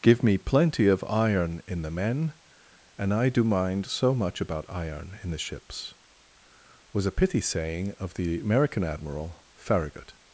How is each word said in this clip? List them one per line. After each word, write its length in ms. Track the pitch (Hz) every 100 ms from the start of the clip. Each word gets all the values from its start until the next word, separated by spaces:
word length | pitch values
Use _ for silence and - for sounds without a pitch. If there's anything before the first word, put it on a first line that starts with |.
"Give 220 | 117 117
me 140 | 113 95
plenty 500 | - 135 165 - 101
of 160 | 95
iron 580 | - 110 113 98 85 82 -
in 160 | 87
the 80 | 78
men, 420 | 82 104 131 160 - _ _ - - _ -
and 160 | 101
I 160 | 107 131
do 140 | 123
mind 420 | 113 98 92 95
so 300 | 95 - 127
much 260 | 131 90 -
about 300 | 92 80 -
iron 500 | 90 82 76 82 95
in 60 | 90
the 80 | 78
ships," 560 | - 73 _ - - - _ _ _ _ _ - - - _
was 140 | 104 95
a 60 |
pithy 280 | - 185 -
saying 520 | - 90 80 82 98 -
of 140 | 95
the 260 | - 87 85
American 440 | 101 120 147 -
Admiral 600 | 85 73 76 71 80 82 _
Farragut. 600 | - - 101 76 - - - _